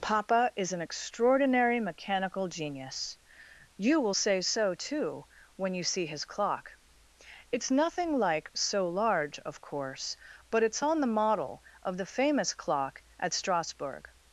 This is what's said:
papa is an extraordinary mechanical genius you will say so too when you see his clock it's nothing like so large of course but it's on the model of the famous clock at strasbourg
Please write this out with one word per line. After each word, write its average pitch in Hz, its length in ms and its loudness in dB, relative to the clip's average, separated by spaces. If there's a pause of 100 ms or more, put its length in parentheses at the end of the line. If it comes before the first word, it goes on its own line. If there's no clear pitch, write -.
papa 220 540 2
is 185 180 -2
an 175 80 -4
extraordinary 247 960 2
mechanical 190 680 -2
genius 143 720 -8 (580)
you 277 240 4
will 202 140 2
say 190 260 2
so 196 340 0
too 165 520 -4 (320)
when 190 160 -2
you 180 100 -2
see 180 220 -2
his 151 180 -8
clock 180 480 -2 (800)
it's - 180 -4
nothing 320 480 2
like 165 360 2
so 196 340 0
large 175 520 0
of - 200 -10
course 135 560 -8 (360)
but 226 120 4
it's 220 180 0
on 311 200 2
the 269 60 2
model 214 540 0 (220)
of 185 140 -4
the 185 80 -4
famous 262 480 0
clock 139 500 -2 (160)
at 175 140 -2
strasbourg - 760 -4 (240)